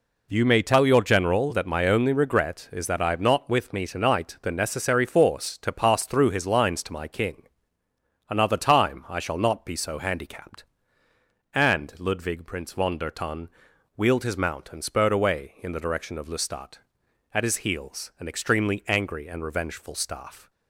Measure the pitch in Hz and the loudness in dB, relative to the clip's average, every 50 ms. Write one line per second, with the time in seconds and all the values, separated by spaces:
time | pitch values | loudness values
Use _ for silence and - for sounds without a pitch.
0 | _ _ _ _ _ _ 101 107 120 123 120 110 104 - 127 131 139 135 131 120 | _ _ _ _ _ _ 0 2 4 6 6 4 4 4 4 6 6 8 6 6
1 | 107 - 110 95 90 85 90 104 131 147 123 92 90 90 82 85 90 92 104 113 | 6 6 4 4 6 4 2 2 2 0 -2 -4 -2 -2 0 2 4 4 4 4
2 | 123 131 135 139 147 135 123 107 76 78 90 - - - - 90 85 - 90 85 | 4 2 2 2 0 2 2 0 0 0 -6 -12 -16 -12 -10 -8 -4 -4 -2 0
3 | 87 85 85 82 95 117 135 139 - - 117 123 - - - 101 92 - - 90 | 0 0 0 2 2 2 2 2 0 -2 -2 -2 -2 -4 -6 -6 -6 -6 -4 0
4 | 104 131 123 87 82 - - _ - 92 85 87 104 - - 127 - - 127 123 | 2 2 2 0 -2 -8 -14 _ -6 -6 -2 -2 -2 -2 -2 -4 -2 0 0 0
5 | 127 - - 175 156 101 71 - - - - - - - - - - 117 110 - | 0 2 4 4 4 4 2 -2 -8 -10 -10 -6 -8 -8 -4 2 2 2 2 2
6 | - - - 135 143 113 90 95 85 95 107 123 120 95 85 - - - 80 76 | 0 -2 2 2 2 2 2 -2 -2 0 2 2 2 2 0 -4 -8 -10 -10 -10
7 | 78 80 - - 110 92 80 - _ _ _ _ _ _ _ _ _ _ _ _ | -10 -10 -6 -4 -4 -4 -6 -10 _ _ _ _ _ _ _ _ _ _ _ _
8 | _ _ _ _ _ _ 107 107 107 104 107 98 - - 147 139 104 73 67 67 | _ _ _ _ _ _ 0 0 2 2 2 0 4 4 6 6 4 2 -2 -12
9 | 67 - 87 87 - - 82 87 104 117 110 - _ - 87 - - - 78 73 | -14 -8 -8 -6 -4 -4 -2 0 0 0 0 -2 _ -10 -8 -8 -6 -6 -8 -6
10 | 82 95 92 82 - - - - - - - - - _ _ _ _ _ _ _ | -4 -4 -4 -6 -8 -14 -16 -20 -18 -20 -20 -20 -20 _ _ _ _ _ _ _
11 | _ _ _ _ _ _ _ _ _ _ - 139 143 135 101 78 73 73 - - | _ _ _ _ _ _ _ _ _ _ 0 2 2 2 2 0 -4 -10 -14 -6
12 | 90 95 95 87 85 87 85 82 87 - - 90 82 - - 92 95 90 87 78 | -4 -4 -4 -2 -4 -6 -6 -6 -10 -10 -10 -10 -10 -8 -4 -2 0 0 0 -2
13 | 80 78 - - 92 78 76 80 82 85 _ _ _ _ _ _ _ _ _ - | -6 -8 -6 -8 -8 -6 -6 -8 -10 -14 _ _ _ _ _ _ _ _ _ 0
14 | 104 120 127 123 120 120 101 95 92 87 73 67 - - - 80 - - - 107 | 2 2 2 2 0 -4 -2 -2 -2 -2 -2 -6 -14 -16 -14 -12 -12 -4 0 2
15 | 107 107 104 98 104 101 87 73 69 67 _ - - 90 85 82 80 85 82 82 | 2 2 2 2 2 0 0 -2 -6 -14 _ -12 -10 -8 -8 -6 -4 -4 -4 -4
16 | - - 85 80 78 80 80 78 - - - 67 67 - - - _ _ _ _ | -6 -8 -10 -10 -8 -8 -6 -6 -6 -6 -6 -10 -12 -16 -20 -20 _ _ _ _
17 | _ _ _ _ _ _ - 107 110 117 110 - - 113 87 73 69 69 - - | _ _ _ _ _ _ -2 -2 0 0 -2 -2 -2 -4 -4 -4 -6 -12 -12 -14
18 | - - _ _ 92 82 - - - - 113 107 107 101 101 101 _ - 104 104 | -14 -14 _ _ -12 -10 -8 -8 0 2 2 2 2 0 -2 -2 _ 0 0 0
19 | 101 85 82 78 73 87 85 85 80 78 78 87 85 78 - - _ - 76 - | 0 -2 -6 -10 -10 -10 -8 -8 -8 -4 -4 -4 -4 -4 -10 -12 _ -12 -8 -8
20 | - - - 65 64 - - - - _ _ _ _ | -6 -6 -8 -12 -12 -18 -20 -20 -20 _ _ _ _